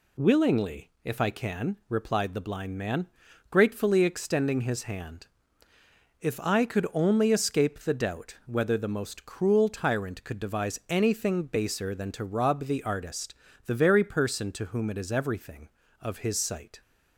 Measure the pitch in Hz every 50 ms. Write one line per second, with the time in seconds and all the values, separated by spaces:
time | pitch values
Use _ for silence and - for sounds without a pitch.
0 | _ _ _ - 135 180 269 311 320 269 151 110 104 87 76 71 - _ _ _
1 | _ - 113 - 117 104 - - - 104 87 87 117 175 202 _ _ _ 113 110
2 | - - 117 104 101 95 90 104 90 104 101 95 95 95 95 95 98 104 120 160
3 | 180 - _ _ _ _ - _ _ _ - 180 214 226 226 - 220 208 196 190
4 | 180 175 175 - - - 165 143 139 139 135 131 117 127 123 - - - 101 92
5 | 87 80 82 85 - _ _ _ _ _ _ _ _ _ _ _ _ _ _ _
6 | _ _ _ _ - 156 131 - - 170 190 220 247 233 - 214 180 - - 160
7 | 160 190 214 220 220 220 220 214 - - - 160 143 147 - - - 160 139 127
8 | 123 98 85 82 - - - - _ - 117 117 113 104 117 107 107 104 104 104
9 | 101 - - - _ - - - 185 190 208 214 220 214 - - - 147 117 104
10 | 98 92 90 - _ - 117 101 107 101 107 104 104 104 - - _ - 165 185
11 | 208 226 208 - - 202 185 180 160 131 - 113 107 104 - - 98 95 101 95
12 | 98 98 - - 110 95 98 113 123 135 143 143 139 135 143 131 - 110 101 95
13 | 87 85 - - - - - _ _ - - _ _ - 120 117 151 175 196 208
14 | 196 202 - 156 135 120 - - 110 98 - - 110 - - 120 110 107 101 101
15 | 95 90 113 127 135 139 117 95 - - 78 73 76 - _ _ _ _ _ _
16 | - 113 98 - - 113 101 - - - 98 - - - - - _ _ _ _
17 | _ _ _